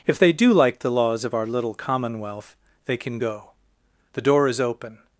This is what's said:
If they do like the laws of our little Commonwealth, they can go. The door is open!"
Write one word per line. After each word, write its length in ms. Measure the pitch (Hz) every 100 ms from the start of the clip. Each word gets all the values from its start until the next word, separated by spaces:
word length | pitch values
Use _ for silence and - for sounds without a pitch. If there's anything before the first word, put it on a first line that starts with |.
If 140 | - 147
they 140 | 180
do 200 | 156 247
like 280 | 196 127 -
the 100 | 131
laws 340 | 120 117 113
of 100 | 117
our 120 | 117 110
little 280 | 123 117
Commonwealth, 800 | 104 - 131 120 113 104 104 - _ _ _ -
they 100 | 123
can 240 | 131 117
go. 340 | 117 107 - _ _ _ _ _ _
The 80 | -
door 260 | 127 143 139
is 120 | 120
open!" 400 | 123 117 117 110 _